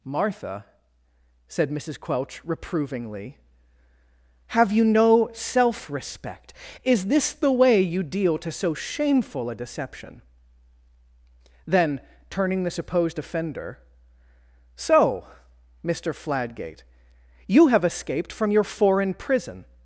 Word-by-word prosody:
"Martha," 140 Hz, -, -4 dB, 0.8 s
said 155 Hz, -, -1 dB
Missus 150 Hz, 0 st, -7 dB
Quelch, 130 Hz, +2 st, -5 dB
reprovingly, 130 Hz, -, -6 dB, 1.1 s
"have 230 Hz, -3 st, +3 dB
you 225 Hz, +2 st, +4 dB
no 225 Hz, +1 st, +5 dB
self 235 Hz, +1 st, 0 dB
respect? -, -, -10 dB, 0.3 s
Is 245 Hz, -7 st, +2 dB
this 290 Hz, +7 st, +2 dB
the 300 Hz, -2 st, +1 dB
way 255 Hz, -4 st, +6 dB
you 185 Hz, 0 st, -1 dB
deal 180 Hz, -1 st, -1 dB
to 165 Hz, -1 st, -7 dB
so 170 Hz, +1 st, -2 dB
shameful 245 Hz, -, -1 dB
a 120 Hz, -, -7 dB
deception?" 120 Hz, +1 st, -11 dB, 1.4 s
Then, 160 Hz, -7 st, +2 dB, 0.3 s
turning 190 Hz, -1 st, -1 dB
the 175 Hz, -, -2 dB
supposed 170 Hz, -1 st, -2 dB
offender, 160 Hz, -, -7 dB, 1.0 s
"So, -, -, +3 dB, 0.6 s
Mister 170 Hz, -1 st, -3 dB
Fladgate, 120 Hz, -, -6 dB, 0.6 s
you 310 Hz, -, +8 dB
have 220 Hz, -9 st, +4 dB
escaped 175 Hz, 0 st, -3 dB
from 215 Hz, -1 st, -1 dB
your 210 Hz, 0 st, +5 dB
foreign 195 Hz, -2 st, +2 dB
prison." 180 Hz, -, -3 dB
180 Hz, 110 wpm, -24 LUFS, 150-220 Hz, 1.4 s, you